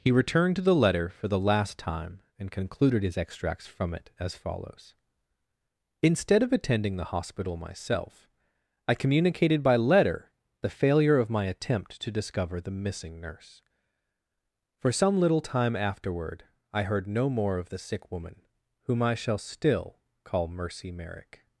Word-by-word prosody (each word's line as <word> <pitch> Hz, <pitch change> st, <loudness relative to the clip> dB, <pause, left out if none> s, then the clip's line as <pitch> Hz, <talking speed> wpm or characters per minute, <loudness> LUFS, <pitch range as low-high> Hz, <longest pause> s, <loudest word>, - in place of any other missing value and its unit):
He 130 Hz, -, +5 dB
returned 165 Hz, +8 st, +4 dB
to 195 Hz, -, -2 dB
the 185 Hz, -6 st, +6 dB
letter 85 Hz, -4 st, +4 dB
for 105 Hz, +3 st, -7 dB
the 100 Hz, -2 st, 0 dB
last 105 Hz, -1 st, +2 dB
time, 85 Hz, +3 st, -8 dB, 0.2 s
and 100 Hz, -2 st, -8 dB
concluded 105 Hz, +5 st, +1 dB
his 95 Hz, -3 st, -2 dB
extracts -, -, -6 dB
from 90 Hz, -2 st, -5 dB
it 85 Hz, -, -12 dB
as -, -, -5 dB
follows: -, -, -11 dB, 1.1 s
"'Instead 170 Hz, +6 st, +5 dB
of 255 Hz, -, +1 dB
attending 110 Hz, -, +1 dB
the 90 Hz, -, -8 dB
hospital 90 Hz, +1 st, -5 dB
myself, 85 Hz, 0 st, -6 dB, 0.6 s
I 120 Hz, -, +4 dB
communicated 155 Hz, +4 st, +3 dB
by 130 Hz, -3 st, +6 dB
letter 115 Hz, -1 st, +4 dB, 0.3 s
the -, -, -3 dB
failure 150 Hz, +1 st, +5 dB
of 115 Hz, -2 st, +1 dB
my 105 Hz, -3 st, 0 dB
attempt 95 Hz, -, -4 dB
to 110 Hz, -2 st, -5 dB
discover 90 Hz, -4 st, -4 dB
the 95 Hz, +2 st, -8 dB
missing 95 Hz, -5 st, -7 dB
nurse. 80 Hz, -1 st, -15 dB, 1.2 s
For 130 Hz, -, +2 dB
some 195 Hz, +10 st, +3 dB
little 165 Hz, -3 st, +4 dB
time 120 Hz, -5 st, 0 dB
afterward 95 Hz, -5 st, -5 dB, 0.3 s
I 105 Hz, -, +1 dB
heard 100 Hz, -1 st, -2 dB
no 115 Hz, +7 st, 0 dB
more 100 Hz, -7 st, -1 dB
of 90 Hz, -, -9 dB
the 95 Hz, -, -8 dB
sick -, -, -9 dB
woman, 90 Hz, 0 st, -11 dB, 0.4 s
whom 120 Hz, -1 st, 0 dB
I 120 Hz, 0 st, +3 dB
shall 115 Hz, -2 st, -2 dB
still -, -, -1 dB, 0.3 s
call 85 Hz, -, -2 dB
Mercy 90 Hz, +1 st, -9 dB
Merrick. 85 Hz, -1 st, -14 dB
105 Hz, 160 wpm, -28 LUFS, 90-130 Hz, 1.2 s, the